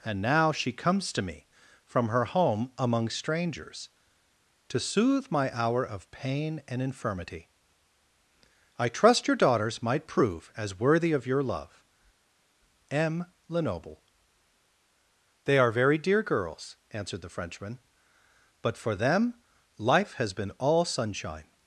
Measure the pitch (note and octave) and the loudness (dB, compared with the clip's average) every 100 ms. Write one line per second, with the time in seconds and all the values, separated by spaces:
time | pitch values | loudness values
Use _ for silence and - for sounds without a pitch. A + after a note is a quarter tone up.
0 | A#2 G2 G#2+ D#3 D#3+ D3 C3+ - E3+ G3 | -4 -2 2 4 4 0 -4 -2 0 0
1 | F#3 - F#2 D#2 _ _ - _ _ C3 | -2 -4 -4 -10 _ _ -20 _ _ 0
2 | A2+ A#2+ A#2+ F#3 E3 G#2+ B2+ - B2+ A#2 | 2 0 0 2 2 0 -4 -2 0 2
3 | A2+ - - D#3+ F3 - - - - _ | 0 -4 -4 -2 -4 -6 -12 -16 -18 _
4 | _ _ _ _ _ _ _ B2 - G3 | _ _ _ _ _ _ _ -4 0 2
5 | B3 C#4 C4+ D3+ C3+ A2 A#2 A#2+ C3 G2+ | 2 2 0 -2 -2 0 0 0 -2 -8
6 | - - C3+ C#3 D#3 D#3 - B2 C3 C3 | -14 -10 -6 -4 -4 -8 -8 -6 -6 -4
7 | A#2 F#2+ E2 E2 - _ _ _ _ _ | -6 -6 -8 -12 -16 _ _ _ _ _
8 | _ _ _ _ _ _ _ - B2 - | _ _ _ _ _ _ _ -2 -2 6
9 | G#3+ A#3+ - C4+ D#3+ A#2 A2 - A#2 C#3 | 6 6 0 4 4 4 0 -2 -2 -2
10 | - - B2 E2 - - G#2+ F#2 B2 E3 | -2 2 2 0 -12 -10 -8 0 2 4
11 | E3+ D3 A#2+ C3+ C3 E2+ C#2+ _ _ _ | 2 -2 -2 -2 -2 -4 -8 _ _ _
12 | _ _ _ _ _ _ _ _ _ C#3+ | _ _ _ _ _ _ _ _ _ -2
13 | D#3+ E3 F3 _ - E3 D3 E2+ D#2+ D#2 | -2 -4 -8 _ -6 -2 -2 -4 -10 -20
14 | _ _ _ _ _ _ _ _ _ _ | _ _ _ _ _ _ _ _ _ _
15 | _ _ _ _ - C#3 A#2+ A2+ C3 D#3 | _ _ _ _ 2 4 6 4 4 2
16 | E3+ G3+ - C3+ E2+ D2+ - - _ A2 | 2 0 2 -2 -2 -8 -16 -20 _ -10
17 | G2 G2 F#2+ - A#2+ - G2+ A#2 _ _ | -8 -10 -10 -10 -10 -10 -14 -14 _ _
18 | _ _ _ _ _ _ A#2 A2 A#2 G2 | _ _ _ _ _ _ -4 -2 -4 0
19 | A#2+ F3+ A#3+ - _ _ _ - A2 D#3+ | 2 2 2 -4 _ _ _ -4 2 2
20 | G3+ - A2 F#2 G2+ - C3+ E3 E3+ - | 2 -4 -4 -4 -8 -2 2 2 0 -2
21 | A2 G2 F#2 D#2 D2+ _ | -4 -4 -8 -10 -14 _